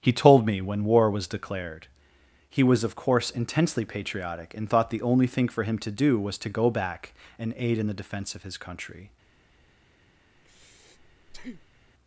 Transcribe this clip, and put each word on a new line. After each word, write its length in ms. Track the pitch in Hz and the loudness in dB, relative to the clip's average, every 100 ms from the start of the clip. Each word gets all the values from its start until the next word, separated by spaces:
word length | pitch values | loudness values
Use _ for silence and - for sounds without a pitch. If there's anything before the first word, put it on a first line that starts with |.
He 100 | - | 2
told 360 | 120 143 139 110 | 6 8 8 6
me 140 | 95 | -2
when 220 | 95 101 | -2 -2
war 280 | 104 117 110 | 4 6 4
was 160 | 101 90 | 0 -6
declared 580 | 104 - 95 87 78 - _ _ _ _ _ _ | -10 -8 -8 -8 -12 -20 _ _ _ _ _ _
he 140 | - | 2
was, 200 | 127 120 | 4 4
of 120 | 107 - | 2 -4
course, 320 | - 123 - | 0 0 0
intensely 560 | 120 117 151 165 - | -6 -2 0 0 0
patriotic 680 | 104 104 95 98 87 85 82 - | -6 -8 -8 -8 -8 -8 -12 -10
and 120 | 107 | 0
thought 200 | 117 113 | 2 2
the 120 | 113 | -2
only 240 | 120 127 | 2 2
thing 220 | 127 - 123 | 2 0 -2
for 160 | - | -2
him 140 | 107 110 | -4 -4
to 120 | 113 | -6
do 300 | 101 147 113 | 0 2 2
was 180 | 101 - | -2 -8
to 100 | 107 | -8
go 200 | 104 117 | 0 0
back 440 | 110 92 87 - - - - | 0 -6 -8 -16 -20 -20 -10
and 140 | 113 | -8
aid 220 | 127 120 113 | -4 -2 -2
in 100 | 107 | -2
the 60 | |
defense 420 | 101 - 101 98 | -6 -10 -10 -10
of 80 | - | -12
his 140 | 95 - | -14 -14
country. 540 | - 87 - 78 101 _ _ _ _ _ _ _ _ _ _ _ _ _ _ _ - - - _ _ _ _ - 254 185 _ _ _ _ | -14 -14 -14 -16 -20 _ _ _ _ _ _ _ _ _ _ _ _ _ _ _ -20 -20 -20 _ _ _ _ -16 -16 -16 _ _ _ _